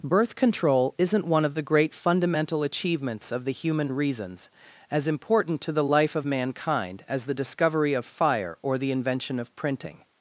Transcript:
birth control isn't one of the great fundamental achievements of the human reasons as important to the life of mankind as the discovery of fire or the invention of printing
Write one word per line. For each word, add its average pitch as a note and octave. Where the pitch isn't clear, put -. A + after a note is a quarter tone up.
birth F#3
control C#3
isn't F#3
one D#3
of C#3+
the D#3
great D3+
fundamental E3+
achievements C#3
of B2
the C3+
human D3+
reasons B2
as D3
important D#3+
to -
the D3+
life D3
of D3
mankind C3
as B2+
the C3+
discovery D3+
of B2
fire A2
or C3
the C3+
invention C3
of A#2+
printing -